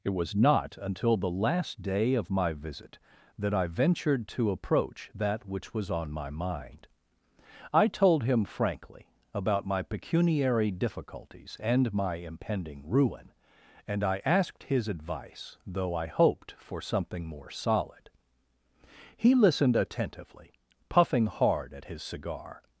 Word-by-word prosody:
It - - -1
was 90 0 -2
not 135 +7 +4
until 100 +4 +1
the 95 -1 -1
last 115 - -1
day 105 +6 +1
of 110 -4 -2
my 90 -4 +1
visit 75 -1 -12 0.4
that 105 0 -2
I 95 -3 +2
ventured 140 - +1
to 115 -5 0
approach 95 - -1
that 105 +1 -2
which 95 -1 -8
was 105 -5 -4
on 85 -3 -3
my 75 -2 -6
mind. 85 +5 -7 0.9
I 215 - +7
told 180 - +4
him 115 -3 +2
frankly - - -5 0.2
about 100 0 0
my 95 -1 -1
pecuniary 130 - +1
difficulties 90 - -7
and 120 0 +2
my 100 -4 -1
impending 85 -3 -8
ruin, 130 - +1 0.6
and 105 0 -2
I 95 -1 0
asked 190 +2 +2
his 130 -6 0
advice 85 -5 -8
though 95 -1 -3
I 80 -1 -3
hoped - - +2
for - - -9
something 85 -2 -3
more 75 -3 -12
solid. - - -2 1.1
He 240 +4 +6
listened 150 - +6
attentively, - - -4 0.4
puffing 145 -10 +5
hard 100 - 0
at - - -14
his - - -10
cigar. - - -9
100 Hz, 140 wpm, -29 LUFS, 90-125 Hz, 1.1 s, I